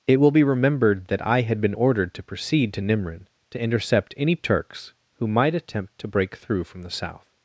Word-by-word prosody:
It 130 0 +6
will 145 +1 +7
be 155 +1 +6
remembered 130 -8 +2
that 100 0 -3
I 120 +3 +3
had 115 -2 -2
been 105 -2 +1
ordered 105 -5 +1
to - - -12
proceed 130 -10 -1
to 100 - -5
Nimrin 95 -3 -3 0.2
to 125 - -9
intercept 115 -4 0
any 160 +5 +2
Turks 110 - -3 0.2
who 115 - -4
might 125 +10 +2
attempt 105 - -7
to 110 - -9
break 100 -2 -1
through 95 -6 -4
from 90 - -17
the 90 - -14
South. - - -8
110 Hz, 210 wpm, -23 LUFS, 100-130 Hz, 0.2 s, will